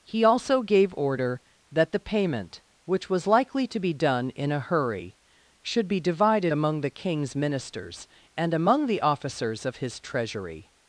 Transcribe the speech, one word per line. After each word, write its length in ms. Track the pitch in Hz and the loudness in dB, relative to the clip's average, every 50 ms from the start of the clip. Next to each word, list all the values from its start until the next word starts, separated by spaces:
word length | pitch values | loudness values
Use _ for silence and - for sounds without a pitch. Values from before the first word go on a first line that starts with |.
| _ | _
He 200 | - - 220 220 | -6 0 4 4
also 400 | 220 233 254 - - 269 262 233 | 6 4 4 2 2 0 0 2
gave 320 | 196 214 190 196 185 180 | 4 6 6 6 4 2
order 460 | - 143 139 135 127 127 123 123 - _ _ _ _ _ _ | -2 0 0 0 0 0 -2 -2 -6 _ _ _ _ _ _
that 220 | 143 156 160 - | 0 0 0 2
the 80 | - 196 | 0 -6
payment, 600 | _ - 208 214 196 175 139 110 95 85 - - _ _ _ _ _ | _ -2 0 0 0 0 -2 -4 -6 -8 -14 -20 _ _ _ _ _
which 240 | - 185 185 - - | -2 -2 -2 0 -2
was 180 | 190 180 - | -2 -2 2
likely 400 | 196 214 240 269 - - 269 262 | 4 4 4 4 0 -2 -4 -4
to 120 | 220 - 220 | -2 -4 -2
be 120 | 180 180 | -2 -2
done 380 | 160 131 165 143 127 123 123 131 | 0 2 2 2 2 2 -2 -4
in 200 | - - 143 143 | -4 -4 -2 -2
a 80 | 147 143 | -2 -2
hurry, 580 | 127 - 180 156 139 120 107 92 87 90 - _ _ _ _ _ _ _ _ _ | -2 0 0 0 0 0 -4 -6 -8 -12 -16 _ _ _ _ _ _ _ _ _
should 260 | _ - - 233 220 | _ -2 -2 -2 0
be 120 | 175 202 190 | 0 -2 0
divided 560 | 147 180 170 156 208 214 220 214 180 170 | 0 0 2 4 4 4 4 4 2 2
among 300 | 151 151 156 151 156 151 | 2 2 2 0 0 0
the 100 | 139 139 | -4 -4
king's 460 | _ - - 190 165 151 143 123 - | _ -4 -4 -2 -2 -2 -2 -2 -2
ministers, 720 | 139 147 147 143 131 - - - 110 90 87 85 - - _ _ _ _ _ _ | -2 -2 0 -2 -4 -6 -8 -12 -12 -12 -12 -16 -18 -20 _ _ _ _ _ _
and 160 | - 165 170 | -4 -2 0
among 340 | 165 160 165 190 240 302 302 | 0 2 4 4 4 4 2
the 140 | 247 214 - | 0 0 0
officers 640 | - 151 147 - - 135 - - 123 113 113 107 - | 2 0 0 0 -4 -10 -6 -4 -4 -4 -4 -4 -6
of 120 | 131 120 | -8 -6
his 240 | - 135 123 - - | -4 -8 -8 -8 -10
treasury. 720 | - - - 127 117 110 - 107 95 85 80 78 101 _ _ _ _ | -14 -6 -4 -4 -4 -4 -6 -8 -8 -8 -10 -12 -16 _ _ _ _